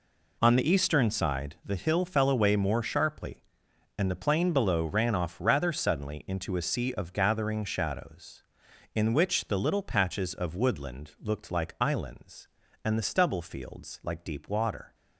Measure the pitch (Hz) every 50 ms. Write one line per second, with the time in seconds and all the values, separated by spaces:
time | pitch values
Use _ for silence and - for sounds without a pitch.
0 | _ _ _ _ _ _ _ _ - 117 120 127 - 151 190 185 - - 165 143
1 | 123 107 - - 87 76 69 67 69 73 - _ _ - 101 87 - 160 156 175
2 | 185 - - 139 135 139 135 117 107 101 104 101 98 98 107 117 113 - - 147
3 | 151 156 147 - - 69 - _ _ _ _ _ _ _ _ _ _ _ _ -
4 | 98 92 92 87 - 147 151 165 175 180 160 139 113 98 87 82 82 78 85 107
5 | 117 120 110 92 87 85 - - 85 107 127 147 175 175 151 - - 101 85 71
6 | 71 71 76 76 - - 95 95 - - 92 90 85 - - 123 120 131 - -
7 | 90 85 - 104 95 101 110 107 107 107 107 107 104 - - - 85 76 69 -
8 | - - - - - - - - _ _ _ _ _ - - - - _ _ 113
9 | 110 110 113 143 180 180 - - - - 107 95 104 143 190 202 190 - - 107
10 | 95 90 - - 92 87 - - 90 82 78 90 120 131 98 73 69 65 62 67
11 | 76 - - _ 156 104 107 - - - 90 87 82 - - _ 123 139 151 110
12 | 73 60 58 - - - - - - _ _ _ _ _ _ _ _ 110 110 113
13 | 107 - - - 180 156 110 87 82 - - 69 64 - - 69 71 - - -
14 | - 82 85 85 _ - 76 71 - - 101 107 113 110 - - - - _ _
15 | _ _ _